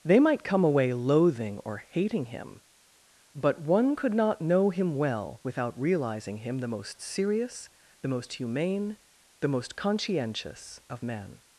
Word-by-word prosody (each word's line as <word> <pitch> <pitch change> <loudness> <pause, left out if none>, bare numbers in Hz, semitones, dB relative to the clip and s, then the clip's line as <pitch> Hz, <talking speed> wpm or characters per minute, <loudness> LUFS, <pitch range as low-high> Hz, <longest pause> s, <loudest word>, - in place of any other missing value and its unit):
They 185 +8 +8
might 300 -1 +5
come 190 -1 +3
away 140 -5 +5
loathing 120 -5 +3
or 105 0 -9
hating 185 - -1
him, 120 - -13 0.7
but 145 +4 +1
one 210 - +4
could 265 -6 -1
not 215 -4 +2
know 185 +5 +4
him 180 -4 -1
well 125 -7 -2
without 125 -2 -4
realizing 115 - -1
him 120 +4 -6
the 125 -1 -4
most 110 -3 -8
serious, 210 +5 -2 0.3
the - - -5
most 125 -2 -4
humane, 185 - -3 0.4
the 150 - +2
most 130 -3 -3
conscientious 195 - -3
of 120 - -11
men. 115 -5 -8
145 Hz, 150 wpm, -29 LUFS, 120-195 Hz, 0.7 s, They